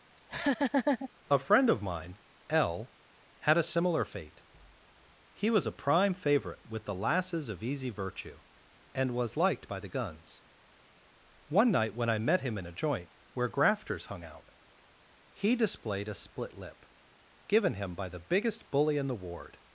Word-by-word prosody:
A 140 - +7
friend 210 - +5
of 110 - +3
mine, 90 0 -6 0.3
L, - - +1 0.5
had 155 +2 +5
a 170 - +4
similar 170 +1 +2
fate. 75 - -12 0.9
He 210 +3 0
was 210 -9 +3
a - - -5
prime 180 +7 +4
favorite 145 -6 0
with 110 -1 -7
the 105 - -4
lasses 165 - 0
of 110 0 -7
easy 130 0 -3
virtue, 95 -3 -7 0.5
and 130 -1 +1
was 120 -2 -2
liked - - +2
by - - -6
the - - -9
guns. - - -6 1.1
One 210 +9 +5
night 110 - +1
when 120 -1 -1
I 110 -2 +2
met 120 +11 +3
him 115 -6 -3
in 90 - -7
a 85 - -10
joint 95 - -2 0.2
where 125 -1 0
grafters 150 - +1
hung - - -9
out, - - -15 0.8
he 215 +5 +2
displayed 110 - -1
a 105 - -4
split - - -7
lip, - - -14 0.6
given 210 -2 +4
him 95 -3 -6
by 95 0 -4
the 90 0 -10
biggest 205 - 0
bully 150 +2 +3
in 140 -1 -1
the 125 - -2
ward. 90 -4 -11
130 Hz, 160 wpm, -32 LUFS, -, 1.1 s, A